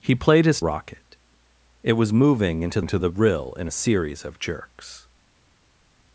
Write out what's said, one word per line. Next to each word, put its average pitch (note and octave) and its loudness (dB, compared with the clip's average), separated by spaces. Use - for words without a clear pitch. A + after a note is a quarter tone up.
He C3 2
played D#3+ 4
his B2 2
rocket. - -8
It A#2 0
was A2+ 2
moving G#2+ 2
into F2 -2
into F#2 -2
the F2 0
rill F2 0
in F2 -10
a D#2+ -8
series E2+ -2
of C#2+ -14
jerks. - -12